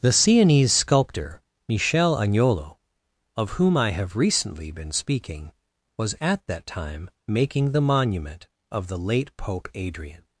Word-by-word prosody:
The 125 - +4
Sienese 155 - +6
sculptor, 135 +5 +1 0.3
Michel 160 - +2
Agnolo, 105 -6 0 0.6
of 110 -3 -3
whom 180 -1 +2
I 115 -7 +1
have 95 -1 -6
recently 80 - 0
been 80 -1 -13
speaking, 80 - -4 0.4
was 110 -1 -3
at 185 +5 -2
that - - -8
time 75 +4 -10 0.2
making 140 +5 0
the 150 +1 +1
monument 95 - -1 0.2
of 105 -5 -6
the 95 0 -7
late 115 +10 -2
Pope 95 -3 -8
Adrian. 85 -4 -10
110 Hz, 140 wpm, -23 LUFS, 90-140 Hz, 0.6 s, Sienese